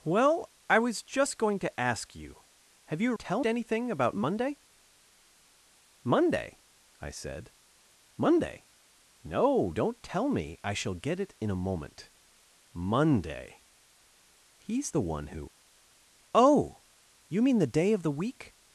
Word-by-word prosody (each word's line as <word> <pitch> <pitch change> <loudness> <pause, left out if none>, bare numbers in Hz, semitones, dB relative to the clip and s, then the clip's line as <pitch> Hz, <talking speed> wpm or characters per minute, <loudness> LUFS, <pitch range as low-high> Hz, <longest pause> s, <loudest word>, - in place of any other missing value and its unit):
"Well, 265 - +3 0.2
I - - +8
was 230 -3 -1
just 275 0 0
going 210 -3 +1
to 170 -7 -5
ask 120 -8 -2
you 75 -2 -17 0.4
have 155 +6 -6
you 245 +1 +2
tell 260 - -2
anything 230 +1 -1
about 215 - +1
Monday?" 245 +8 -2 1.4
"Monday," 345 - +1 0.4
I - - -10
said, - - -11 0.7
"Monday. 335 +1 +2 0.6
No, 275 - +2
don't 235 +3 -2
tell 275 - -2
me 260 - -3
I 100 - -3
shall 95 -2 -3
get 150 - -4
it 200 - -6
in 110 -2 -3
a - - -2
moment. 90 -5 -6 0.6
Monday... 100 - 0 0.9
He's 265 +7 -4
the - - +1
one 80 -3 -5
who 75 -3 -13 0.8
Oh, 260 +8 +6 0.5
you 220 - +1
mean 260 -4 +5
the 155 - +4
day 160 - +2
of 215 - 0
the 155 - 0
week?" 185 - -7
200 Hz, 135 wpm, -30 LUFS, -, 1.4 s, I